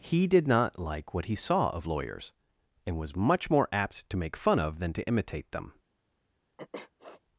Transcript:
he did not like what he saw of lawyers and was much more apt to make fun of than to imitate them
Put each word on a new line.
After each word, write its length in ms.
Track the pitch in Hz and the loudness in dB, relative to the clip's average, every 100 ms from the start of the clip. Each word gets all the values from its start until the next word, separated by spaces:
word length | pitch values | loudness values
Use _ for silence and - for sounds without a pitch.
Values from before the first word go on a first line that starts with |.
he 220 | - 170 | 0 2
did 220 | 185 185 147 | 6 4 6
not 320 | 117 120 - | 4 4 -2
like 340 | 82 76 - | -6 -6 -4
what 120 | 90 | -4
he 100 | 85 | -2
saw 340 | 104 - 185 113 | -4 2 2 2
of 180 | 87 82 | -2 -2
lawyers 460 | 76 62 50 - _ _ _ _ _ - | -2 -2 -8 -14 _ _ _ _ _ -6
and 100 | 80 | -6
was 220 | 78 71 | -4 0
much 320 | 110 180 - | 2 2 2
more 180 | 147 - | 2 4
apt 380 | 101 101 - - | 0 -2 -6 -6
to 80 | 92 | -4
make 220 | 80 - | -4 0
fun 200 | 214 170 | 2 2
of 220 | 78 78 | 0 -2
than 140 | 87 | -4
to 120 | 80 - | -4 0
imitate 460 | 117 - 78 - | -2 -2 -8 -8
them 220 | - - _ _ _ _ _ _ _ _ - - - - _ - - _ | -12 -12 _ _ _ _ _ _ _ _ -20 -16 -16 -16 _ -20 -20 _